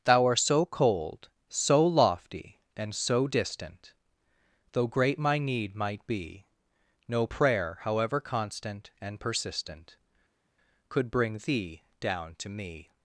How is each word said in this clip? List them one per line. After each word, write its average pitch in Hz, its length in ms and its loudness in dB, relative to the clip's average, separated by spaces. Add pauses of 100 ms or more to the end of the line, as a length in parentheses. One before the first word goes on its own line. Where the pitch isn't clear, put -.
Thou 123 200 6
art 123 140 4
so 156 260 2
cold, 95 640 0 (200)
so 147 360 4
lofty 120 720 2 (160)
and 107 200 -8
so 131 320 0
distant, - 680 -4 (760)
Though 123 160 0
great 135 320 0
my 147 180 2
need 123 380 -2
might 104 320 -4
be, 95 380 -6 (640)
No 117 200 0
prayer, 104 560 0
however 110 400 0
constant 104 680 -6 (100)
and 101 180 -10
persistent, 85 800 -6 (920)
Could 123 220 0
bring 113 280 0
thee 95 440 -2 (180)
down 87 380 -4
to 107 100 -10
me. 90 420 -10 (140)